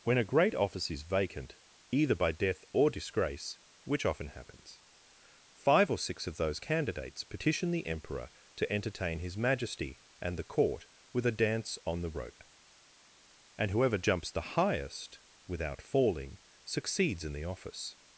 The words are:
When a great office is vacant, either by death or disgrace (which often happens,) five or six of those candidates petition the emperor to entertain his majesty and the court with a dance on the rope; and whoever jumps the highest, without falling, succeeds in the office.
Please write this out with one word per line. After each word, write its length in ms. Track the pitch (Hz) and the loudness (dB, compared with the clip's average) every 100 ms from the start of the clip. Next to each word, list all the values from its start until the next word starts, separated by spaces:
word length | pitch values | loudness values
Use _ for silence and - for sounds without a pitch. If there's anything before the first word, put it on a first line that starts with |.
When 140 | - 127 | 4 4
a 60 | |
great 320 | 101 135 196 | 6 4 4
office 340 | - 98 95 - | 4 0 0 -4
is 140 | 76 | -6
vacant, 540 | 80 95 95 76 65 - - - - | 0 0 0 -4 -12 -16 -20 -20 -2
either 240 | 131 147 | 2 4
by 160 | 95 85 | 4 2
death 340 | 80 98 - - | 2 0 0 0
or 160 | 104 151 | 4 4
disgrace 680 | 107 - - 80 71 - - - - | 2 -4 0 0 -2 -10 -12 -20 -18
(which 200 | - 143 | -4 0
often 260 | 90 78 73 | 0 -2 -6
happens,) 520 | - 62 - - - _ - _ - - - - | -10 -16 -18 -20 -20 _ -20 _ -20 -20 -20 -20
five 380 | - - 156 196 | 0 4 6 4
or 60 | 104 | 0
six 280 | - 90 | -2 -6
of 120 | - 78 | -6 0
those 220 | 80 76 | -2 -2
candidates 680 | - 160 135 87 65 - | -2 -2 0 -4 -8 -10
petition 480 | - - 151 156 170 | -10 -2 0 0 -2
the 120 | 170 | -2
emperor 460 | - 80 - 67 60 - - | -2 -6 -4 -8 -8 -16 -20
to 180 | - - | -4 -2
entertain 460 | 104 101 - 90 82 | 0 -2 -4 -4 -2
his 180 | 90 95 | -6 -2
majesty 640 | 123 127 120 - 80 80 - - | 0 0 -2 -6 -8 -8 -20 -8
and 180 | 90 85 | -6 -6
the 80 | - | -2
court 400 | - 107 62 - - - | 2 2 0 -10 -20 -6
with 140 | 123 120 | -2 0
a 100 | 110 | 2
dance 420 | 107 113 - - | 2 2 -4 -6
on 160 | - 85 | -4 -2
the 100 | 87 | -2
rope; 340 | 78 58 - - - - - - _ - - - - - - | -6 -8 -12 -20 -20 -20 -20 -20 _ -20 -20 -20 -20 -20 -4
and 160 | 107 | 0
whoever 260 | 104 131 104 | 2 4 4
jumps 320 | 98 90 - | 2 2 0
the 240 | 85 - | -6 -2
highest, 640 | - 196 107 69 - - - - - - | 2 2 0 -4 -10 -14 -18 -20 -20 -8
without 340 | 85 78 71 | -4 -4 -6
falling, 560 | - 135 120 78 69 - - - | 0 4 4 2 -6 -12 -20 -20
succeeds 600 | - - - - 180 87 | -6 -6 -4 0 2 0
in 80 | 80 | -4
the 120 | 73 | -4
office. 520 | 80 92 - - - - - | -4 -6 -10 -10 -12 -14 -20